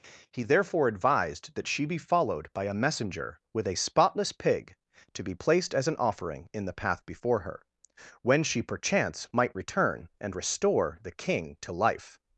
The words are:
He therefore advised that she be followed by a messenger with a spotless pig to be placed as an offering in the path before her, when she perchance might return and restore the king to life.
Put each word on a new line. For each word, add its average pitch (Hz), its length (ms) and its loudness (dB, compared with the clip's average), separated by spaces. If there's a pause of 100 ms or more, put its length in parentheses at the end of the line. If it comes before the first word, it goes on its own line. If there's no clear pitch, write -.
(300)
He 127 100 -6
therefore 151 460 4
advised 104 640 0
that - 140 -6
she - 180 -2
be 160 140 -4
followed 107 540 0
by 98 100 -2
a 101 100 0
messenger 98 680 -2 (140)
with 107 140 0
a 95 80 -2
spotless - 560 2
pig 95 420 0 (400)
to 104 100 -8
be 95 120 -6
placed 175 400 0
as 131 120 2
an 156 100 -2
offering 90 560 -2
in 104 120 -4
the 90 80 -6
path 92 320 -4
before 110 360 -2
her, - 200 -12 (640)
when 135 200 4
she 120 200 -2
perchance 110 680 -2
might 123 220 2
return 92 560 -2 (100)
and 101 160 -6
restore 90 680 0
the 87 80 -10
king 85 480 -4
to - 140 -10
life. 98 440 0 (200)